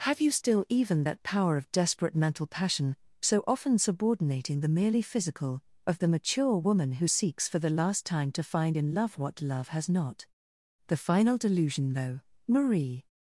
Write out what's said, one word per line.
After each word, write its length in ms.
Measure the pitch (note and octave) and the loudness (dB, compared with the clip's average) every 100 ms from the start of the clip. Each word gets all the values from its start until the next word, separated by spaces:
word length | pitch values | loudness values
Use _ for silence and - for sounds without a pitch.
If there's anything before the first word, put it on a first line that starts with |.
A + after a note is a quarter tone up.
Have 140 | C4+ D4 | 0 2
you 120 | D4+ | 2
still 340 | - - G#3 F#3+ | 2 2 2 4
even 360 | A#3+ A#3+ D#3+ | 0 2 2
that 220 | D3 - | 2 -4
power 340 | - G3+ F3+ D3+ | -2 2 2 2
of 120 | - | 0
desperate 420 | F3+ F3 - E3 D#3+ | 0 0 0 -2 2
mental 320 | D#3 C#3+ D3+ | 0 0 -6
passion, 480 | - F#3 - C#3 C#3 - - | -4 -2 0 -2 -4 -12 -6
so 220 | - G#3 - | 0 0 2
often 320 | C4 C#4 A3+ | -2 2 2
subordinating 840 | - F3 A3 A#3 D3 C3 C3 C#3+ | 2 0 0 0 0 -2 -2 -2
the 80 | D3+ | 0
merely 320 | E3 G#3+ A3+ | 2 2 0
physical, 600 | G#3 A#3+ D#3+ - C3+ C3 _ - - | -2 -4 -4 -4 -6 -6 _ -6 -4
of 140 | E3+ | 0
the 80 | E3+ | 2
mature 480 | D#3+ - - C4+ G3 | 0 0 -2 0 2
woman 380 | E3+ G#3 C3+ | 2 2 0
who 140 | B2+ E3+ | 0 0
seeks 420 | - F#3+ - - | 0 -2 -4 -4
for 80 | F3 | -2
the 140 | D#3+ | 0
last 340 | D#3 F3 G3 | 0 0 -2
time 260 | - E3 C#3+ | -2 -2 -2
to 100 | D3+ | -4
find 340 | D#3 E3 D#3+ | -4 -2 0
in 180 | D#3 D3 | 0 0
love 260 | F3 A3+ - | -2 -4 -4
what 220 | C#3 - | -8 -6
love 280 | C#3+ C3 B2+ | -4 -4 -4
has 200 | D#3 D#3 | -6 0
not? 380 | F3+ C#3 - - _ _ _ _ _ - | 0 -2 -8 -20 _ _ _ _ _ -4
The 80 | D#3 | -4
final 400 | - F3+ A3+ B3 | 2 2 4 2
delusion. 560 | G#3+ F3+ D#3 C#3 C3+ | 0 2 0 0 -2
Though, 260 | C3 B2+ C3 _ - - | -2 -4 -8 _ -14 0
Marie. 560 | B3+ C#4 G3 C3+ B2+ _ _ | 2 2 0 0 -6 _ _